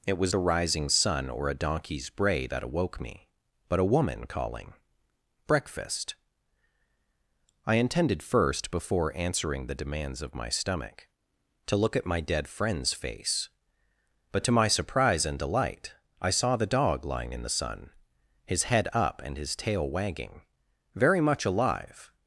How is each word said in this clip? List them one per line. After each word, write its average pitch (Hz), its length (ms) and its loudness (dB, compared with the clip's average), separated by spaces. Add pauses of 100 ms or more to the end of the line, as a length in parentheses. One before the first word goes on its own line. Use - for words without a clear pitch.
It 98 100 2
was 90 160 2
the 101 80 2
rising 85 500 2
sun 69 400 2
or 65 200 -2
a 71 60 -2
donkey's 76 540 -4
bray 90 380 0
that 62 160 -4
awoke 80 380 -2
me, - 260 -10 (420)
but 87 100 2
a 95 120 4
woman 73 360 2
calling, 57 460 -6 (760)
"Breakfast!" - 680 -2 (1500)
I 110 100 4
intended 120 460 4
first - 480 2
before 85 480 0
answering 80 480 -2
the 67 160 -6
demands 71 400 -4
of 69 140 -10
my 58 140 -6
stomach, - 580 -4 (600)
to 101 100 2
look 107 180 2
at - 100 0
my 85 160 0
dead 76 260 -2
friend's 101 460 -2
face, - 560 -6 (800)
but 98 120 0
to - 80 2
my 113 160 6
surprise 104 580 2
and 71 140 -4
delight 85 560 -2 (260)
I 92 80 0
saw 123 260 2
the 110 120 0
dog 104 360 2
lying 60 300 -4
in 60 100 -6
the 57 60 -6
sun, 53 420 -4 (540)
his - 180 0
head 113 300 2
up 98 320 2
and 69 120 -6
his 73 180 -6
tail 92 340 -2
wagging, 76 540 -6 (520)
very 165 260 4
much 151 240 2
alive. 95 680 0 (140)